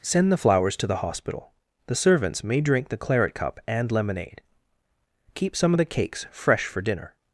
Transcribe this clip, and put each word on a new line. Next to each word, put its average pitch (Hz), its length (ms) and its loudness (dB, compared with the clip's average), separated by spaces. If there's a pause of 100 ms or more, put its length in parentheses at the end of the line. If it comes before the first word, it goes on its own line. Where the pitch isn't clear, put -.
"Send 185 280 2
the 180 60 4
flowers 95 400 2
to - 100 -2
the 98 100 -2
hospital. - 540 -8 (340)
The 123 100 -4
servants 151 480 2
may 117 160 0
drink 143 300 0
the 110 80 -6
claret 120 380 0
cup - 320 -6
and 117 240 -2
lemonade. 104 500 -4 (920)
Keep - 200 -4
some 170 180 4
of 170 60 4
the 165 80 4
cakes - 460 -4
fresh - 340 0
for - 160 -6
dinner." 95 340 -4 (180)